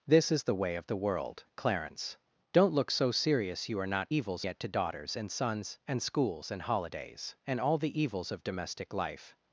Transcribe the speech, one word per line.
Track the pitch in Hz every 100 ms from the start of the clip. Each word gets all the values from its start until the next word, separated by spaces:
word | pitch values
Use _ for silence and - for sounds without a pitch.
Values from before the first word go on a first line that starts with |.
| -
This | 160 -
is | 156
the | -
way | 95 92
of | 87 -
the |
world, | 104 101 87 64 - -
Clarence. | - 123 92 78 - - - _ _ _
Don't | 165 190
look | 147 127
so | - 131
serious | - 156 139 95 87 -
you | 104
are | 95
not | 98 95
evils | 151 104 90
yet | 95 90
to | 107
daughters | 101 87 78 73
and | 117 107
sons, | - 123 107 101 - -
and | 127
schools | - - 120 78 -
and | 98
holidays, | 107 110 85 80 62 60 - - -
and | 127
all | 127 156
the | 151 151
evils | 147 95 87
of | 101
domestic | - 92 87 - 92
life." | 98 85 - - - _